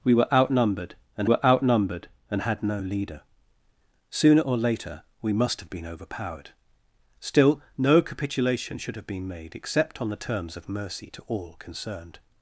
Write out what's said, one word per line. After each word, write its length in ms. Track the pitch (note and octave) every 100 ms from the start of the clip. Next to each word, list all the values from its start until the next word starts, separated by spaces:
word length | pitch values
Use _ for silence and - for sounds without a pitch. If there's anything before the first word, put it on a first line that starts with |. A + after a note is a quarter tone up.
We 100 | B2+
were 160 | A#2+ A#2
outnumbered 600 | C3 C3 B2+ A2+ G2 F2 - _ -
and 120 | G#2+
were 160 | A#2
outnumbered 640 | C3 C3 C3 A#2 G2 F2 - _ _
and 120 | G2+
had 200 | A#2 G#2+
no 180 | G#2 G#2
leader; 420 | F#2+ G2+ G2 F2 _ _ _ _ _ _ _ _ _
sooner 320 | - D#3 D3+
or 160 | C#3 A#2+
later 460 | A#2 A#2 - D2+ _ _
we 140 | A2
must 260 | G#2 A#2+ -
have 80 | E2
been 160 | F2
overpowered. 680 | E2 E2 - - F#2+ D#2 - _ _ _ _ _ _ _
Still, 400 | - D3+ C3+ D3 _ -
no 240 | C3 D#3+
capitulation 760 | E3+ - C#3+ - B2 B2 - -
should 180 | - A2+
have 100 | -
been 220 | F#2+ F#2
made 260 | E2+ E2
except 460 | - - D3+ - -
on 80 | A2+
the 80 | G#2
terms 400 | - G#2+ E2+ F2
of 140 | -
mercy 400 | G2+ G2 - G2
to 100 | - -
all 280 | A2 E2+ -
concerned. 600 | - E2+ - F#2+ E2+ - _ _